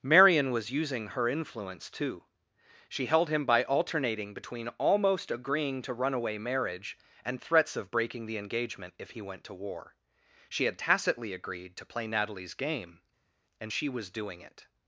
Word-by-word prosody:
Marion 160 -1 +9
was 115 -2 -2
using 135 -7 -2
her 120 -2 +1
influence, 115 - -6
too! - - -4 0.7
She - - -2
held 160 +2 +4
him 150 -1 +1
by 120 -2 +6
alternating 125 -9 0
between 120 +3 -8
almost 195 - +3
agreeing 135 +2 -1
to 125 - -4
runaway 120 -4 -1
marriage 105 -5 -3 0.3
and 125 0 -3
threats 160 -2 +4
of 95 - -6
breaking 115 0 -1
the 110 0 -4
engagement 105 -3 -4
if - - -11
he 110 - -10
went 95 -1 -10
to - - -11
war. 100 +2 -9 0.5
She - - 0
had - - 0
tacitly 115 -5 +2
agreed 90 0 -8
to - - -11
play 120 -1 -5
Natalie's 105 -4 -2
game, 125 - -4 0.6
and 110 0 -6
she 145 - 0
was 115 -8 -6
doing 100 -4 -7
it. - - -19
120 Hz, 165 wpm, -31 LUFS, 105-135 Hz, 0.7 s, Marion